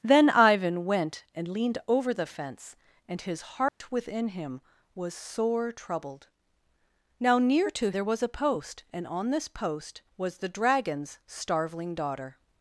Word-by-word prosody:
Then 290 +5 +9
Ivan 200 -8 +7
went 180 -6 -1
and 165 +1 -6
leaned 230 +7 -1
over 250 +1 +3
the 175 -7 -3
fence, 140 -4 -11 0.3
and 175 0 -7
his 170 -4 -6
heart 265 +1 -3
within 230 -2 -2
him 150 -9 -9 0.3
was 175 -1 -6
sore 230 +3 -2
troubled. 145 -10 -8 0.9
Now 245 0 +5
near 280 +10 +4
to 220 -4 0
there 195 +1 -1
was 225 +3 -1
a 240 - +2
post, 280 - -2
and 175 0 -6
on 185 +9 -3
this 310 +1 -1
post 155 -7 -7 0.2
was 185 -2 -4
the 190 +1 -5
dragon's 200 - 0
starveling 170 0 -3
daughter. 135 -4 -6
190 Hz, 150 wpm, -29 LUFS, 165-240 Hz, 0.9 s, Then